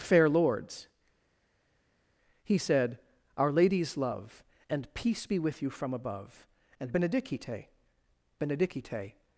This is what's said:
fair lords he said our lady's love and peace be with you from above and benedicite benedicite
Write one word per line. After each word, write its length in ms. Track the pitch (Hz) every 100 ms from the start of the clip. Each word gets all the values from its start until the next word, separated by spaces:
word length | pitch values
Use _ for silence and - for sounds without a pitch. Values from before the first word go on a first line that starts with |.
fair 240 | - 175 156
lords 600 | 156 160 104 95 - - _ _ _ _ _ _ _ _ _ _ _ _ _ _ _
he 160 | - 196
said 400 | - 139 123 120 _ _ _ -
our 140 | 143
lady's 460 | 147 185 185 160 -
love 480 | 127 104 107 - _ _ _
and 240 | 147 123
peace 320 | - 233 220
be 160 | - 196
with 240 | 156 -
you 80 | 139
from 240 | - 135
above 540 | 127 120 98 101 - - _ _ _
and 120 | 127
benedicite 760 | 175 175 254 254 127 - 107 - _ _ _ _ _ _ _
benedicite 760 | 147 143 180 135 - 113 101 _ _